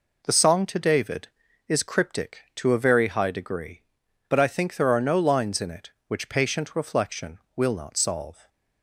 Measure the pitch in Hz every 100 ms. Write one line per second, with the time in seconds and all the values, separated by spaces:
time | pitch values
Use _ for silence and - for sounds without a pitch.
0 | _ _ - - 160 175 190 180 165 151
1 | 113 - - _ _ _ - 156 - -
2 | 180 - 80 - _ - 127 120 127 120
3 | 113 110 98 95 92 90 80 90 _ _
4 | _ _ _ 135 139 - 175 - 139 120
5 | 127 180 160 139 107 98 92 82 - _
6 | _ 107 - 139 135 - 151 165 147 127
7 | 101 - 82 80 _ - 127 101 73 -
8 | - 82 73 - _ _ _ _